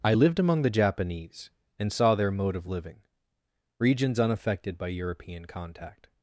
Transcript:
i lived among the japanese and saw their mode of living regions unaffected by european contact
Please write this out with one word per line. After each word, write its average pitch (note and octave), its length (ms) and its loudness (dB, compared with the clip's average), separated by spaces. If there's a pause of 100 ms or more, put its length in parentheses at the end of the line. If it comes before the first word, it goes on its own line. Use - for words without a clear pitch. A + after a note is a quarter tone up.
i A2 120 4
lived D#3 260 4
among E3+ 220 2
the C3 80 2
japanese F#2 800 -2 (260)
and G#2 140 -4
saw A2+ 240 4
their G2+ 160 0
mode G2 240 -2
of F2 120 -8
living E2+ 340 -8 (760)
regions B2 400 2
unaffected G#2+ 580 -2
by F2+ 120 -8
european F2 560 -8
contact E2+ 640 -16 (140)